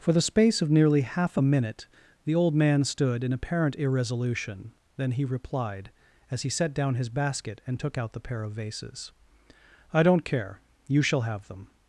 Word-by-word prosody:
For 170 - +3
the 170 - +5
space 220 +6 +4
of 155 - 0
nearly 155 -2 +6
half 175 +8 -2
a - - +4
minute, 135 -5 +1 0.4
the 155 - 0
old 170 -2 +3
man 150 -2 +5
stood 130 -2 -1
in 130 - -1
apparent 150 +2 -1
irresolution, 120 -6 -3 0.3
then 135 -2 -2
he 135 +3 -2
replied, 120 -5 -5 0.4
as 125 - -4
he 135 - -3
set 165 +4 0
down 135 -2 -1
his 125 -1 -3
basket 125 -4 -4
and 125 -1 -4
took 145 0 -6
out 115 -2 -5
the 120 - -10
pair 120 -4 -7
of 105 0 -8
vases 110 0 -9 0.8
"I 160 0 +5
don't 180 -3 +6
care; 100 -8 -5 0.3
you 145 +2 +4
shall 145 -1 +2
have 110 -3 -6
them." 95 +1 -16
130 Hz, 190 wpm, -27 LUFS, 115-150 Hz, 0.8 s, nearly